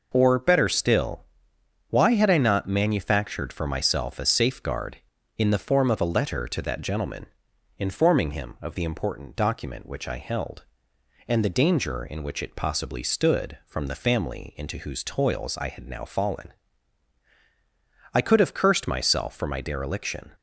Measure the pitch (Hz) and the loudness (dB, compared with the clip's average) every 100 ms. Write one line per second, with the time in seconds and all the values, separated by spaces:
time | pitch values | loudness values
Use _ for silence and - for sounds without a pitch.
0 | _ 127 127 127 - 175 104 - - 104 | _ 4 6 6 4 4 4 2 4 4
1 | 60 - - _ _ _ _ _ _ 117 | 2 -6 -14 _ _ _ _ _ _ 4
2 | 180 226 208 170 120 101 - 98 107 104 | 4 4 6 6 6 4 2 2 2 0
3 | - 104 107 - 69 - 76 67 - 71 | 2 2 2 -6 -8 -4 -2 0 0 -2
4 | 60 - - - 120 - - 58 53 - | -4 -4 -2 2 0 0 -6 -4 -6 -12
5 | _ _ _ - 104 101 - 139 131 110 | _ _ _ 0 2 2 2 2 2 2
6 | 85 87 143 67 60 - - 60 - 104 | 2 0 -2 -4 -4 -6 -4 -6 -4 -4
7 | 90 52 - _ _ _ _ _ 98 - | -4 -8 -14 _ _ _ _ _ -6 2
8 | 165 156 78 73 62 - 78 80 82 78 | 4 4 2 -4 -8 -8 -8 -4 -4 -2
9 | 104 58 69 - 107 113 67 55 - 69 | -6 -6 -10 -2 -2 -2 -8 -10 -10 -10
10 | - 60 - 113 - - _ _ _ _ | -8 -8 -6 -6 -6 -10 _ _ _ _
11 | _ _ - 117 104 87 160 170 - 62 | _ _ 0 2 2 2 2 2 0 -6
12 | 60 78 71 - - - 78 76 69 64 | -6 -6 -6 -6 -8 -4 -4 -2 -6 -6
13 | - - 160 82 50 - _ - 71 69 | -6 0 2 2 -2 -12 _ -6 -4 -2
14 | 120 120 71 53 50 - 73 73 - 67 | 0 0 -2 -6 -12 -10 -10 -8 -8 -8
15 | - - 135 57 55 - 67 - 64 58 | -6 -2 0 0 -6 -6 -8 -8 -12 -10
16 | 57 - 101 - - - _ _ _ _ | -6 -2 -2 -4 -10 -20 _ _ _ _
17 | _ _ _ _ _ _ _ _ _ _ | _ _ _ _ _ _ _ _ _ _
18 | - 123 - 220 180 - 196 190 - 65 | -2 -2 4 4 4 2 2 2 -2 -2
19 | - - 50 - 73 67 65 71 69 95 | 0 0 -2 -6 -4 -4 -4 -4 -4 -6
20 | - - 50 - | -6 -10 -14 -20